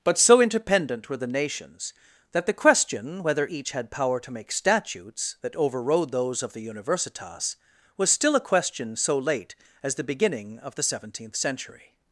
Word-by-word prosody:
But 175 0 +2
so 240 +6 +10
independent 195 - +1
were 135 - -5
the 125 0 -6
nations 140 +3 -5 0.4
that 175 0 -1
the 215 - +1
question 195 - +3
whether 150 -3 0
each 150 -6 -7
had 125 -4 -6
power 125 -2 -1
to 130 - -16
make 110 -3 -12
statutes - - -1
that - - -8
overrode 145 +5 0
those 125 -1 -2
of - - -8
the 110 0 -11
universitas, 115 - -4 0.4
was 195 -2 +4
still 295 -1 +4
a 265 - +4
question 165 - -1
so 145 +4 +1
late 150 +3 -3 0.3
as 135 -1 -2
the 155 - -5
beginning 115 - -2
of 140 +1 -13
the 150 - -4
Seventeenth 110 -4 -4
Century." 130 -2 -5
140 Hz, 175 wpm, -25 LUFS, 125-175 Hz, 0.4 s, so